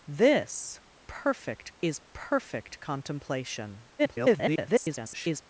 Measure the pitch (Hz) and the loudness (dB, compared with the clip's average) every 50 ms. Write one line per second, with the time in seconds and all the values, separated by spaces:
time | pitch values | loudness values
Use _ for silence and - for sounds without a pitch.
0 | _ - 147 147 214 277 302 190 - - - - - - - - - - - - | _ -10 2 6 8 8 8 6 4 0 -8 -10 -10 -10 -14 -16 -18 -20 -20 -20
1 | - - - - - 285 254 - - - 113 - - - - - - 170 143 - | -18 -16 -14 -2 0 0 0 0 -6 -8 -8 -8 -12 -18 -8 -4 -2 -2 -2 -4
2 | - - - - - - 285 262 - - - 117 - - - - - - 143 135 | -12 -18 -16 -16 -4 0 0 0 0 -2 -8 -8 -8 -8 -16 -12 -6 -6 -6 -6
3 | 131 - 147 143 - - 143 131 127 - - - 107 104 98 104 - - _ - | -4 -6 -8 -8 -4 -4 -4 -4 -4 -6 -8 -8 -8 -10 -12 -14 -18 -18 _ 0
4 | 294 269 - - 240 262 214 147 - - 156 160 - 139 196 240 - 165 147 - | 0 0 2 2 4 4 4 4 2 0 0 0 0 2 0 2 2 0 -6 -6
5 | 113 110 - - - 170 156 - - | -10 -10 -10 -6 -4 -4 -4 -2 -6